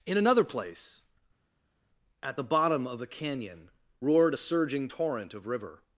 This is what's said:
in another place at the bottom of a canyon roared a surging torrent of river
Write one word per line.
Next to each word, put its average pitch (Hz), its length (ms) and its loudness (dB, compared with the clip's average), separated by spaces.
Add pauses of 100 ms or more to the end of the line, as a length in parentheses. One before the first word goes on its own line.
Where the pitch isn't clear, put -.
in 185 100 0
another 226 260 6
place - 600 -6 (1160)
at 135 160 -8
the 139 80 -6
bottom 156 420 2
of 123 160 -8
a 123 60 -8
canyon 107 640 -8 (300)
roared 156 340 6
a 120 40 -4
surging 143 520 0
torrent 127 480 -4
of 101 140 -12
river 101 360 -8 (140)